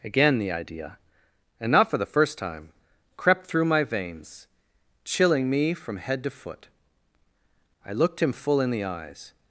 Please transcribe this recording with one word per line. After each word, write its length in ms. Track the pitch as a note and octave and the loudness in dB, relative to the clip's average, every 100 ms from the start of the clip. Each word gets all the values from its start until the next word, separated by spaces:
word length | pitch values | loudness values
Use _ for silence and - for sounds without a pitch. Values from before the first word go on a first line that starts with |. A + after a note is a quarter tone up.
Again 340 | A2 B2+ D3 B2+ | 0 4 4 4
the 120 | G2 | 0
idea, 460 | E2+ D#2+ D#2+ D2+ - _ _ _ _ _ _ | -4 -6 -10 -10 -14 _ _ _ _ _ _
and 120 | A2+ | 2
not 180 | D#3 A3 | 4 4
for 80 | B2+ | 0
the 80 | |
first 320 | G2 D3 D3+ - | 0 2 2 0
time, 320 | F2+ D#2+ D#2 _ _ _ _ - | -8 -8 -16 _ _ _ _ -2
crept 280 | - F#3 | 2 2
through 200 | - E3 | 0 0
my 180 | E3 D#3 | 2 2
veins, 640 | D3 A2 F2+ E2 D#2+ - - _ _ _ _ _ | 0 -4 -4 -10 -16 -20 -20 _ _ _ _ _
chilling 460 | - - F#3 D3 C3 | -8 2 4 4 2
me 240 | C#3 D3+ | 0 0
from 240 | E3+ - G2 | -2 -8 -10
head 260 | G#2+ C3+ | -6 -6
to 60 | C3+ | -6
foot. 400 | - - D#2 - _ _ _ _ _ _ _ _ _ _ _ | -8 -14 -14 -20 _ _ _ _ _ _ _ _ _ _ _
I 80 | - | -10
looked 280 | G#2 E3+ E3+ | -2 -2 0
him 120 | D#3 | -2
full 260 | A#2 - C#3+ | -2 0 0
in 120 | B2+ | 0
the 120 | A#2 | -2
eyes. 500 | G2 F2 D2+ D2+ - _ _ | -4 -6 -12 -16 -20 _ _